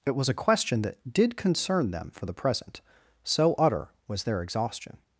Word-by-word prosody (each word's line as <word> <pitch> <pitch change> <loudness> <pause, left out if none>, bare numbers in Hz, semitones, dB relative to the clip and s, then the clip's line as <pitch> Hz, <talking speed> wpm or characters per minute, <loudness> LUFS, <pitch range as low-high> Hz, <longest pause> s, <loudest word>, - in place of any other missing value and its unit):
It 140 -1 0
was 135 -1 +1
a - - +3
question 195 - +2
that 105 -2 -5
did 235 - +3
concern 180 - +1
them 85 -2 -9
for - - -11
the - - -7
present, - - -3 0.4
so 160 +2 +3
utter 160 0 +2 0.2
was 100 -3 -4
their 105 -6 -2
exhaustion. 90 +1 -5
135 Hz, 185 wpm, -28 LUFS, -, 0.4 s, a